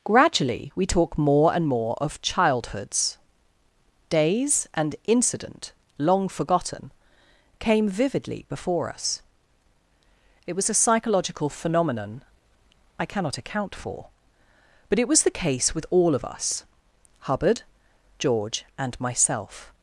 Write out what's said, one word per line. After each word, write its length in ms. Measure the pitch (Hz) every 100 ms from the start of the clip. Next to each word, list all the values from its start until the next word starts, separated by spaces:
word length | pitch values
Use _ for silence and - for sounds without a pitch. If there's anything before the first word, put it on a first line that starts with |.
Gradually 680 | - 226 320 - 135 107 -
we 100 | -
talk 320 | 185 185 165 -
more 360 | 147 143 160
and 140 | 175 160
more 280 | 120 113 -
of 200 | 147 -
childhoods 960 | - - 170 123 - 104 - - - - _ _ _ _ _ _ _ _ _
days, 560 | 160 156 220 285 - -
and 220 | - 156 139 -
incident, 640 | 240 240 - - - - _ _ -
long 300 | 151 190 190
forgotten, 640 | - 143 180 - - 131 _ _ _ _ _ _ _
came 300 | 226 214 214
vividly 560 | 185 269 170 - 110 -
before 400 | 143 - 175 113
us. 320 | - - - _ _ _ _ _ _ _ _ _ _ _ _
It 80 | -
was 160 | 175 190
a 60 |
psychological 760 | 208 - 226 233 196 175 - 147
phenomenon 760 | - 165 165 165 117 104 120 _ _ _ _ _ _ _ -
I 60 |
cannot 320 | 165 208 160 -
account 360 | - 208 202
for; 340 | - - - - _ _ _ _ _ _ _ _
but 100 | 208
it 80 | 240
was 160 | 311
the 80 | 370
case 440 | - 175 127 -
with 100 | 160 -
all 240 | 180 175
of 100 | 131
us 400 | - - - - - _ _ _ _ _
Hubbard, 400 | - 131 160 240 - _ _ _ _ _
George, 460 | 147 113 104 - - -
and 220 | 131 -
myself. 720 | 123 120 - 123 98 - - _